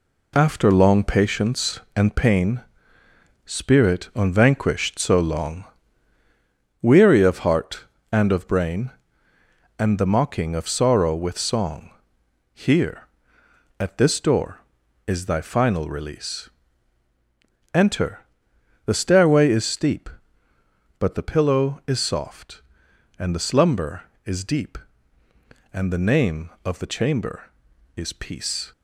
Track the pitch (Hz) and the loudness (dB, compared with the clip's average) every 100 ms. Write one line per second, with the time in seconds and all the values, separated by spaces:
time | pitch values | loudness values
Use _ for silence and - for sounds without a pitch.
0 | _ _ _ 143 156 - 107 95 95 101 | _ _ _ 0 0 2 4 6 6 4
1 | 98 101 104 - 104 127 - - _ - | 2 0 0 0 -4 -2 -6 -8 _ 0
2 | 104 - 120 98 92 123 - _ _ _ | 0 2 2 2 0 -4 -10 _ _ _
3 | _ _ _ _ - - - 139 104 90 | _ _ _ _ -14 -12 2 4 4 2
4 | - - 95 90 123 139 95 - - - | -4 -2 0 4 4 4 -2 -4 -8 -8
5 | - 92 82 78 78 85 - _ _ _ | 0 2 2 -4 -6 -10 -18 _ _ _
6 | _ _ _ _ _ _ _ _ 117 151 | _ _ _ _ _ _ _ _ 4 6
7 | 214 123 95 - 92 82 - - _ _ | 8 6 4 2 0 0 -4 -18 _ _
8 | _ 110 104 92 - 92 85 87 127 _ | _ 0 2 0 0 -2 -2 -6 -8 _
9 | _ _ _ _ _ _ _ - 110 101 | _ _ _ _ _ _ _ -4 -2 0
10 | 92 110 139 - 82 82 - - 127 120 | 2 0 0 -4 -4 -4 -6 -2 2 2
11 | 82 82 87 - - 117 90 73 - _ | 0 -2 -6 -6 -4 -4 -4 -8 -18 _
12 | _ _ _ _ _ _ - 165 110 - | _ _ _ _ _ _ 0 0 0 -8
13 | - _ _ _ _ _ _ _ 98 - | -20 _ _ _ _ _ _ _ -8 0
14 | 147 - 160 113 - - _ _ _ _ | 0 0 -2 -2 -4 -14 _ _ _ _
15 | - 90 92 82 - 120 127 87 78 73 | -8 -6 -4 -6 -2 0 0 0 -4 -8
16 | 76 - - - - _ _ _ _ _ | -10 -12 -14 -14 -16 _ _ _ _ _
17 | _ _ _ _ _ _ _ 165 202 - | _ _ _ _ _ _ _ 2 2 0
18 | 73 - _ _ _ _ _ _ - 104 | -6 -6 _ _ _ _ _ _ -6 -4
19 | - 185 170 151 147 113 - - 151 104 | 2 4 6 4 4 2 -2 -4 -4 -4
20 | - - _ _ _ _ _ _ _ _ | -10 -20 _ _ _ _ _ _ _ _
21 | 95 - - 160 151 135 135 139 - 131 | -4 -4 -4 0 2 0 -2 -6 -6 -4
22 | - 76 69 - - - _ _ _ _ | -4 -6 -8 -18 -20 -20 _ _ _ _
23 | _ _ 92 82 - 131 170 110 76 85 | _ _ -6 -4 0 2 2 0 -6 -10
24 | - _ - 92 98 147 101 - - _ | -18 _ -10 -8 -4 -6 -6 -14 -20 _
25 | _ _ _ _ _ _ _ 95 95 90 | _ _ _ _ _ _ _ -6 -4 -2
26 | 92 151 107 78 82 _ 95 90 - - | 0 0 0 -4 -12 _ -10 -8 -10 -4
27 | 131 139 80 - - _ _ _ _ - | -4 -4 -6 -12 -20 _ _ _ _ -12
28 | 82 - - 87 - - - _ | -12 -12 -14 -10 -10 -10 -12 _